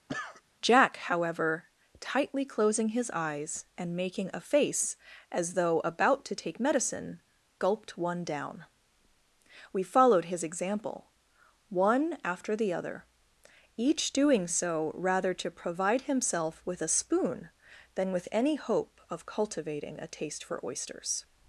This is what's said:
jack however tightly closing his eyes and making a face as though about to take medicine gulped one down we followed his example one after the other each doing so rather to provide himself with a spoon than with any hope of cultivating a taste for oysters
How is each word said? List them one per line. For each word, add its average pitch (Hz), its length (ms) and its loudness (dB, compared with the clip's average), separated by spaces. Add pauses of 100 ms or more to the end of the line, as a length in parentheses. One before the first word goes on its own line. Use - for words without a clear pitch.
(600)
jack 247 360 6
however 165 720 -2 (320)
tightly 269 440 0
closing 220 440 2
his 240 220 -2
eyes 156 560 -6 (100)
and 175 200 -4
making 185 360 -4
a - 80 -8
face - 560 2 (340)
as 175 240 -2
though 170 260 4
about 196 440 2
to - 100 -6
take - 240 -8
medicine 220 640 -2 (380)
gulped 202 380 -2
one 175 280 -4
down 156 400 -8 (1080)
we 190 100 0
followed 214 440 6
his 175 160 -4
example 180 680 -6 (580)
one 240 540 4
after 185 320 -4
the 208 180 0
other 156 320 -6 (720)
each 269 380 0
doing 269 340 4
so 160 480 -2
rather 185 380 2
to 180 180 -6
provide 190 520 0
himself 175 640 -2
with 180 160 -4
a 160 80 -2
spoon 262 600 0 (460)
than 190 180 0
with 180 180 -2
any 269 240 2
hope - 540 -2
of 170 160 -8
cultivating 156 760 -4
a 165 80 -10
taste - 360 -10
for - 220 -8
oysters - 600 -8 (220)